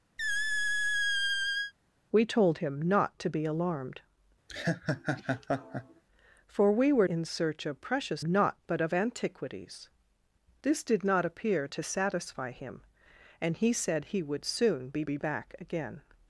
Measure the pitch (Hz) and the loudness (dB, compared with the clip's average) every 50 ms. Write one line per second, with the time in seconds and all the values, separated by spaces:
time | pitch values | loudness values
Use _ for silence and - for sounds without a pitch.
0 | _ _ _ 960 906 880 831 855 880 880 880 831 855 855 855 831 831 831 831 831 | _ _ _ -2 0 0 2 2 0 0 0 0 0 0 0 0 0 0 2 2
1 | 807 807 807 807 784 784 784 784 784 784 807 831 - 1077 _ _ _ _ _ _ | 2 2 0 0 0 0 0 0 0 0 -2 -2 -4 -6 _ _ _ _ _ _
2 | _ _ - 214 233 220 - 247 202 170 156 - 175 143 139 143 156 175 196 202 | _ _ 2 2 2 4 4 4 4 4 4 2 -2 -4 -4 -2 0 2 4 4
3 | 156 - _ _ - 180 151 156 151 156 151 160 175 180 170 139 131 131 135 - | 2 0 _ _ -6 -4 -2 -2 -2 0 0 0 0 -2 -2 -4 -6 -8 -10 -14
4 | _ _ _ _ _ _ _ _ _ _ - - - 165 165 - - - 143 - | _ _ _ _ _ _ _ _ _ _ -12 -4 -2 -2 -2 -2 -2 -4 -4 -2
5 | - - 143 - - - 131 - - - 139 135 - - - 131 - - - - | -2 -4 -4 -4 -4 -4 -4 -4 -2 -2 -2 -2 -2 -8 -10 -10 -10 -10 -20 -20
6 | _ _ _ _ _ - - - _ _ - - 202 202 208 226 262 294 294 247 | _ _ _ _ _ -20 -20 -20 _ _ 2 4 4 6 6 4 4 4 6 6
7 | 190 180 175 165 165 - - - 170 160 151 - - 156 139 _ - - 247 277 | 4 4 2 -2 -2 -4 -2 -2 0 -2 -2 -4 -6 -8 -8 _ -6 -4 -4 -4
8 | - - 165 147 147 165 175 202 190 - - _ _ - 175 156 160 160 180 175 | -2 -4 -6 -4 0 2 4 4 4 2 0 _ _ -4 0 0 0 2 2 0
9 | 202 240 - - - 175 - - 151 131 - 95 - - - - - _ _ _ | 0 0 -2 -4 -4 -4 -4 -6 -10 -8 -8 -12 -12 -14 -16 -18 -18 _ _ _
10 | _ _ _ _ _ _ _ _ _ _ _ _ - 262 311 - - - 226 185 | _ _ _ _ _ _ _ _ _ _ _ _ 0 0 0 0 2 2 2 2
11 | 196 196 196 185 170 165 - - - 220 196 156 139 143 - - 156 - - 190 | 4 4 4 4 2 0 -4 -2 0 0 2 2 0 -2 -6 -8 -6 -4 -2 -2
12 | 190 202 190 175 - - - - 131 127 127 - 135 120 - - - _ _ _ | 0 0 0 -2 -6 -6 -8 -8 -8 -8 -8 -10 -12 -12 -12 -14 -18 _ _ _
13 | _ - - - - - - _ 160 170 165 - 220 233 240 - - - 165 151 | _ -20 -20 -20 -20 -20 -8 _ -2 -2 0 2 2 2 2 2 0 0 0 0
14 | 147 - - 196 160 143 147 143 - - - - 240 220 170 127 127 131 139 151 | -2 -2 -2 -2 0 -2 -4 -4 -4 -6 -2 2 2 2 2 0 -4 -6 -4 -4
15 | 156 147 143 143 - 156 147 110 - _ - - 175 - - 165 143 110 113 151 | -2 -2 -4 -2 -2 -2 -2 -4 -6 _ -16 -16 -10 -6 -4 -4 -4 -6 -8 -12
16 | _ _ - _ _ | _ _ -20 _ _